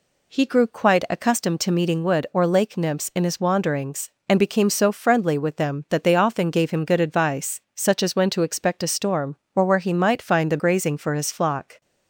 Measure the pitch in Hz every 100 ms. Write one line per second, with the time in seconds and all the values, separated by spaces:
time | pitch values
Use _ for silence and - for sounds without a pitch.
0 | _ _ _ - 269 247 233 - 214 185
1 | - - 240 240 185 165 - 175 175 160
2 | 170 170 - 185 175 180 214 - 165 147
3 | - - 175 - 180 190 160 143 135 143
4 | - _ - 196 202 - 202 - 208 -
5 | 233 240 175 147 151 - 147 143 - 160
6 | 175 175 214 - 170 165 165 160 156 170
7 | 165 170 160 139 - - _ - - 196
8 | 185 - 190 185 165 - 190 - 170 -
9 | 202 175 139 147 _ - 185 190 185 175
10 | 190 240 - 170 160 156 175 185 170 147
11 | 160 147 147 - 165 139 - - _ _